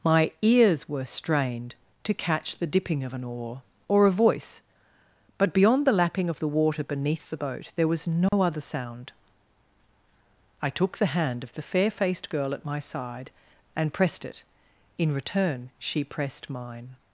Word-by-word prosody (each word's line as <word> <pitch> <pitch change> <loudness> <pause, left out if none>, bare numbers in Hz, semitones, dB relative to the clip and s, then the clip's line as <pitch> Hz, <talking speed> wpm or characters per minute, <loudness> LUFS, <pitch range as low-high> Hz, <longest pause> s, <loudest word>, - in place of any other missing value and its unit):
My 160 -1 +5
ears 220 - +6
were 140 -3 -4
strained 125 -4 -1 0.3
to 210 - +1
catch 160 -3 -1
the 170 - -3
dipping 170 -4 0
of 130 0 -7
an 130 -1 -6
oar 120 +1 -8 0.3
or 205 0 +7
a - - +5
voice, 225 +5 +2 0.7
but 200 - +2
beyond 220 +9 +6
the 270 - +6
lapping 180 -2 +2
of 165 - -4
the 155 - -1
water 155 0 +1
beneath 145 +2 -3
the 160 - -6
boat 140 -3 -6
there 165 -1 +3
was 165 +1 -1
no 185 +4 +2
other 170 -4 +1
sound. 125 -3 -7 1.5
I 145 - 0
took 185 +6 -1
the 180 -6 +1
hand 130 -6 -1
of 120 - -13
the 155 - -8
fair 190 +7 +1
faced 185 -3 -1
girl 140 -3 -2
at 140 - -8
my 145 0 -3
side 125 -2 -7 0.4
and 155 -1 -1
pressed 190 -4 +2
it. - - -8 0.5
In 160 -4 +1
return 140 -3 -1
she 150 -2 -1
pressed 140 0 -5
mine. 125 -1 -10
155 Hz, 170 wpm, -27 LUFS, 135-185 Hz, 1.5 s, or